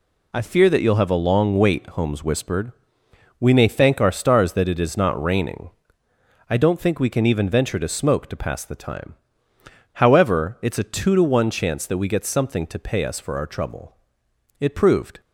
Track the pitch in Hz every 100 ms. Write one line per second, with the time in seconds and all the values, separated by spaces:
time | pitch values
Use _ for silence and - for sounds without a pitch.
0 | _ _ _ 117 113 175 185 160 110 107
1 | 92 90 85 98 104 98 104 82 - -
2 | 78 73 78 76 - 90 120 _ _ _
3 | _ _ _ _ 120 127 113 - 135 131
4 | 104 - 139 123 90 - 92 85 82 104
5 | 95 62 80 95 71 50 - _ _ _
6 | _ _ _ _ _ 120 156 175 175 160
7 | 127 120 113 107 98 117 131 95 80 -
8 | 147 101 - - - 65 - 76 - 58
9 | - - _ _ _ _ - _ _ -
10 | 123 147 151 82 80 - 117 - 104 -
11 | 190 190 165 123 113 - 92 73 - 92
12 | 98 101 - 139 131 90 80 - - 107
13 | 67 - - 69 76 - 71 52 - _
14 | _ _ _ _ _ _ 143 - 202 95
15 | - - _